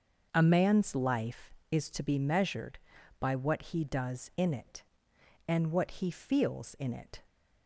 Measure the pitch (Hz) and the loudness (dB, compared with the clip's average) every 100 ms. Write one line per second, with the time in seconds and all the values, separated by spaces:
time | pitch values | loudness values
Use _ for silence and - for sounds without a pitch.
0 | _ _ _ 165 160 170 190 214 202 135 | _ _ _ 4 6 8 6 4 2 0
1 | 127 120 113 - - - _ 160 - - | 0 0 -4 -8 -18 -20 _ -2 -2 -6
2 | 147 143 139 170 185 113 120 - - - | -2 0 2 0 0 -4 -10 -14 -20 -20
3 | - _ 135 135 135 156 - 170 151 139 | -20 _ -2 -2 -2 -4 -4 -4 -2 -4
4 | 127 127 - - 180 143 - - _ _ | -4 -8 -8 -2 0 -2 -8 -20 _ _
5 | _ _ _ _ - 165 160 175 156 - | _ _ _ _ -2 0 0 0 -2 -4
6 | 185 - - 277 202 131 123 - 131 - | -6 -6 -2 0 0 -2 -12 -6 -6 -6
7 | - - _ _ _ _ | -12 -20 _ _ _ _